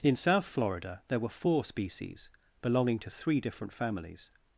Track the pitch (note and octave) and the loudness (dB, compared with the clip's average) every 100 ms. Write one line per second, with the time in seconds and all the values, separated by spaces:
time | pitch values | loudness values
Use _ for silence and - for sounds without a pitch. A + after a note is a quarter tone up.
0 | D3 B2 E3+ G3 - - G#2+ F2 F#2 F2+ | 6 4 4 4 2 0 0 0 -6 -10
1 | - A#2+ A#2 - F3 D#3 - - F#2+ - | -4 -2 -2 0 2 2 0 -4 -6 -6
2 | F2+ - - _ _ _ B2 B2 B2 A2+ | -10 -10 -16 _ _ _ 0 2 4 0
3 | - - - D3 A#2 - G2+ - A#2 G2 | -4 -4 0 0 0 -6 -10 -4 -4 -4
4 | E2 E2+ - _ _ | -8 -14 -18 _ _